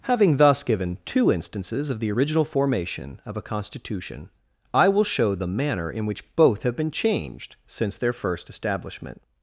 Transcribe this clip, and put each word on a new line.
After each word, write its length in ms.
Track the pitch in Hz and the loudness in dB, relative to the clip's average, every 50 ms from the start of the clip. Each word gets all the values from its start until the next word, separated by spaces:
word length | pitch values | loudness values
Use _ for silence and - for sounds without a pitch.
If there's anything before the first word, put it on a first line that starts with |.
| - | 0
Having 320 | - 247 214 214 180 147 | 0 4 4 6 4 6
thus 260 | 131 147 143 135 - - | 6 6 6 6 4 2
given 340 | - 113 90 92 87 90 - _ | 0 0 2 2 -2 -4 -6 _
two 260 | - - 254 254 165 | -2 2 4 4 4
instances 600 | 107 85 82 - - 104 92 - 110 131 151 147 | 4 2 -2 -4 -6 -8 -6 -4 -4 -4 -4 -4
of 80 | 123 107 | -4 -2
the 120 | 113 104 | -2 0
original 360 | 104 117 139 151 156 160 151 | 2 2 0 2 2 0 0
formation 720 | 143 - 139 139 139 127 98 85 - - - 69 69 67 - _ | 2 0 0 2 2 2 0 -2 -4 -6 -8 -10 -10 -12 -12 _
of 100 | 113 104 | -8 -8
a 60 | 107 | -8
constitution, 880 | - - 110 104 101 - - - _ - 110 92 - - 58 60 - - _ _ _ _ _ _ _ _ - | -6 -4 -6 -6 -6 -6 -10 -12 _ -6 -6 -6 -6 -8 -12 -12 -12 -16 _ _ _ _ _ _ _ _ 2
I 140 | 131 160 | 4 4
will 160 | 196 196 202 214 | 6 4 2 0
show 320 | - - - 117 104 98 | 0 0 0 2 2 2
the 120 | 90 92 | 0 -2
manner 440 | 90 92 117 143 147 120 90 82 80 | -2 -2 -2 -2 -2 -2 -2 -4 -4
in 140 | 67 107 107 | -4 -4 -4
which 280 | 107 104 - - _ _ | -4 -4 -6 -10 _ _
both 260 | - 160 135 107 - - | 4 4 4 4 2 -2
have 120 | 123 120 | -2 -2
been 160 | - 156 156 | 0 -4 -4
changed 680 | - - - 226 208 117 78 64 57 - - - - _ _ | -4 -2 0 0 0 0 -4 -6 -10 -14 -16 -20 -20 _ _
since 320 | - - - 113 101 - | -16 -4 -2 -2 -2 -2
their 160 | - 123 120 120 | -2 -2 -2 -2
first 360 | - - 95 87 - - - | 0 -2 -2 -2 -2 -6 -14
establishment. 720 | - - - 107 98 95 - - - - - 67 - - _ _ _ _ | -12 -6 -2 -2 -2 -2 -4 -10 -12 -12 -12 -12 -12 -14 _ _ _ _